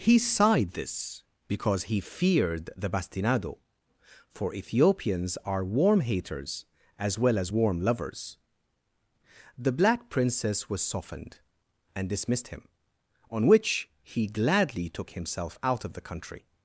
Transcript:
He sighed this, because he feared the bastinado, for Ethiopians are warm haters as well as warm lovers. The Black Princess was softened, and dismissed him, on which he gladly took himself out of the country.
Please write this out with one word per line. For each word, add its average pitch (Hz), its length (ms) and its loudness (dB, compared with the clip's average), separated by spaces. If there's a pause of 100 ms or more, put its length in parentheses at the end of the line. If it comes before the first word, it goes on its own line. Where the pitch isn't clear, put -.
He 233 160 6
sighed 202 540 4
this, - 500 -8 (260)
because 98 360 0
he 107 160 0
feared 92 760 0
the 92 140 -4
bastinado, 98 680 -2 (680)
for - 280 -4
Ethiopians 101 920 2
are 95 180 -2
warm 156 360 2
haters 90 680 -4 (320)
as 101 220 -2
well 117 180 4
as 92 160 -2
warm 104 300 2
lovers. 101 560 -4 (1200)
The 123 160 2
Black 190 360 2
Princess 120 600 0
was 98 120 -2
softened, - 580 -8 (580)
and 95 120 -4
dismissed 117 380 -2
him, - 220 -14 (600)
on 113 200 2
which - 400 4 (120)
he 113 260 -2
gladly 110 640 0
took - 220 -10
himself 85 540 -8
out 127 220 -2
of 87 80 -8
the - 80 -10
country. - 420 -12 (220)